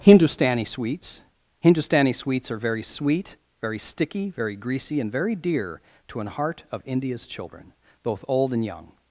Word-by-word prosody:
Hindustani 155 - +8
Sweets. 130 +7 -5 0.4
Hindustani 155 -5 +6
sweets 130 +1 -2
are 115 - -4
very 115 0 -2
sweet, 150 - -1 0.3
very 110 -1 -3
sticky, 195 - -2
very 110 - -4
greasy, 130 +7 -3
and 110 -6 -3
very 220 - 0
dear 170 -5 -3 0.3
to - - -8
an 105 - -5
heart 150 +10 -4
of - - -7
India's 130 -2 -3
children, - - -12 0.3
both - - -4
old 135 0 +2
and 115 -2 0
young. 105 - -11
135 Hz, 160 wpm, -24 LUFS, 115-160 Hz, 0.4 s, Hindustani